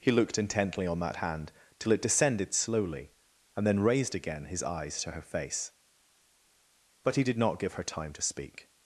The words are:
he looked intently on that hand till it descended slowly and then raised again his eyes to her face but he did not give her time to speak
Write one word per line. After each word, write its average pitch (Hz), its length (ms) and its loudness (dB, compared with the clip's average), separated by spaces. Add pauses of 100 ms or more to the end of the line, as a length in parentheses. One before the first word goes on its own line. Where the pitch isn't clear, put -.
he 131 100 4
looked 117 280 4
intently 101 480 0
on 87 120 -2
that 85 180 -2
hand 78 340 -4 (260)
till 110 140 0
it 101 100 6
descended 117 540 2
slowly 87 580 -2 (420)
and 104 120 2
then 101 140 6
raised 120 340 4
again 78 300 -6
his 85 180 -6
eyes 78 400 -4
to 82 80 -8
her 82 100 -8
face - 520 -6 (1300)
but 131 120 2
he 135 80 2
did 123 140 0
not 107 220 2
give 95 140 -2
her 90 100 -8
time 78 300 -6
to - 80 -10
speak - 500 -8 (140)